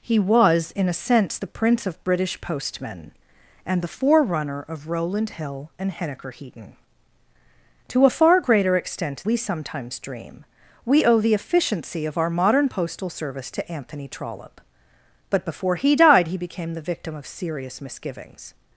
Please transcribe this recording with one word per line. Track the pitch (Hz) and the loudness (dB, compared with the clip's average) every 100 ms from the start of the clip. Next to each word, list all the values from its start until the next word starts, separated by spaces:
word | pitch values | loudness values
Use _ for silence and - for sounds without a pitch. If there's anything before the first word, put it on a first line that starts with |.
He | - 226 | 2 2
was, | 190 233 196 165 160 | 4 6 6 4 0
in | - 185 | 0 0
a | |
sense, | 170 - 240 202 | 0 2 2 2
the | - 185 | -4 -6
prince | - 226 233 | 0 2 2
of | 190 - | 0 -4
British | 185 180 185 - | -2 0 0 -6
postmen, | - 147 - - 123 92 76 _ _ _ _ _ - | -6 -6 -6 -8 -10 -10 -14 _ _ _ _ _ -2
and | 180 | -2
the | 165 | -2
forerunner | - 269 311 247 165 147 143 | -2 4 4 4 0 -2 -6
of | - 156 151 | -8 -10 -4
Rowland | 170 170 202 220 | -2 -2 -2 -4
Hill | - 147 139 151 - | -4 -6 -6 -12 -6
and | 190 | -6
Henniker | 165 156 131 131 | -4 -6 -6 -12
Heaton. | - 131 120 90 - _ _ _ _ _ _ _ _ _ _ _ | -12 -16 -14 -18 -20 _ _ _ _ _ _ _ _ _ _ _
To | 254 | 4
a | 262 | 4
far | - 320 359 | 6 6 6
greater | - 214 185 185 | 6 4 4 0
extent | - - 156 139 | -2 -6 -6 -4
we | 208 233 | -2 -2
sometimes | - 160 151 147 120 - | -2 -4 -4 -8 -8 -10
dream, | - 123 - - - _ _ _ | -8 -10 -12 -16 -20 _ _ _
we | 233 294 | 2 4
owe | 233 233 | 6 4
the | 220 | 4
efficiency | 208 - 349 - 190 - 165 151 | 0 2 2 2 -4 -4 -4 -4
of | 170 | -2
our | 165 | -2
modern | 170 190 262 285 | 2 4 4 2
postal | - 165 - 185 | 0 -4 -4 -8
service | - 147 135 - | -6 -6 -6 -6
to | - - | -6 -6
Anthony | 160 139 147 139 | -8 -8 -10 -10
Trollope. | - 127 104 - - _ _ _ _ _ _ _ | -8 -8 -10 -14 -20 _ _ _ _ _ _ _
But | 190 - | -2 -2
before | - 185 175 | -4 -2 0
he | 277 | 2
died | 285 330 214 165 | 6 8 6 4
he | 180 | -4
became | 175 - 165 | -6 -6 -6
the | 165 | -6
victim | 156 170 - | -6 -6 -6
of | 156 - | -10 -12
serious | - 170 151 131 - | -8 -6 -6 -8 -10
misgivings. | 139 - 147 123 69 - - _ _ | -10 -8 -8 -10 -16 -16 -20 _ _